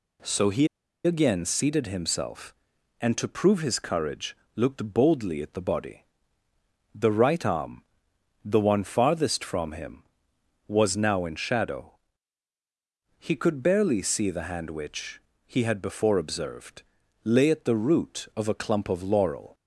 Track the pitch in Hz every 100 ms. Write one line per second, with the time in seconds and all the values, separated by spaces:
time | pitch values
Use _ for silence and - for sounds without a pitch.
0 | _ _ - - 104 101 156 _ _ _
1 | 175 165 143 92 85 - 139 151 90 98
2 | 82 - 62 57 - _ _ _ _ _
3 | 117 113 110 - 180 202 151 - - 87
4 | 78 67 - - _ - 127 135 107 107
5 | 147 147 101 76 76 - 90 80 65 50
6 | _ _ _ _ _ _ _ _ _ 107
7 | 110 107 127 165 110 82 65 58 _ _
8 | _ _ _ _ 107 110 104 104 95 -
9 | 127 165 143 - - 92 80 78 67 -
10 | _ _ _ _ _ _ - 104 104 98
11 | 107 98 85 80 - 120 101 65 - _
12 | _ _ _ _ _ _ _ _ _ _
13 | _ _ - 147 175 143 160 202 202 107
14 | 87 - 101 85 82 87 80 78 76 -
15 | - - _ _ _ 127 113 104 95 -
16 | 110 98 78 87 73 60 - - _ _
17 | _ _ 107 120 151 156 - 113 117 160
18 | 76 - - - 110 101 - 104 101 90
19 | 95 104 90 64 50 -